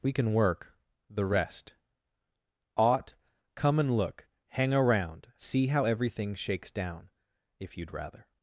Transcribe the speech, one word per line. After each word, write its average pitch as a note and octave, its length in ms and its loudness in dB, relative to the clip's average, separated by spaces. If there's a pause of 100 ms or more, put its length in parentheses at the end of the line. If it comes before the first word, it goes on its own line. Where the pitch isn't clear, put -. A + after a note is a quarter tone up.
We C3+ 100 0
can A#2 220 0
work G#2 440 2 (320)
the G#2 160 -2
rest F#2+ 480 -2 (1040)
ought. A#2 380 2 (400)
Come D3+ 260 2
and C3 160 2
look, F#2+ 320 -2 (200)
hang C3 260 0
around G#2 640 2
see C3 300 0
how C#3 180 0
everything A2 500 -2
shakes - 360 -6
down, F2 400 -6 (500)
if F#2 180 -12
you'd E2 140 -10
rather." D#2 360 -12 (140)